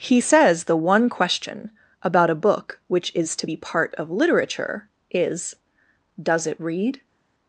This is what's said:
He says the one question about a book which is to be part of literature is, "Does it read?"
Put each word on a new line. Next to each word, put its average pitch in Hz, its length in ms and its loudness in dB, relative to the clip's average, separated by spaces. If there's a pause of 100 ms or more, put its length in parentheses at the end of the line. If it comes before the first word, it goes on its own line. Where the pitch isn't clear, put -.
He 247 180 4
says 240 440 4
the 165 120 2
one 190 340 2
question - 600 -4 (320)
about 170 300 2
a 156 100 -2
book - 460 0
which 180 260 -2
is 160 220 -4
to - 100 -6
be 160 140 -6
part - 400 -4
of 160 160 -8
literature 220 760 -2 (200)
is, 170 460 -4 (680)
"Does 165 240 0
it 156 140 -6
read?" 180 420 -4 (460)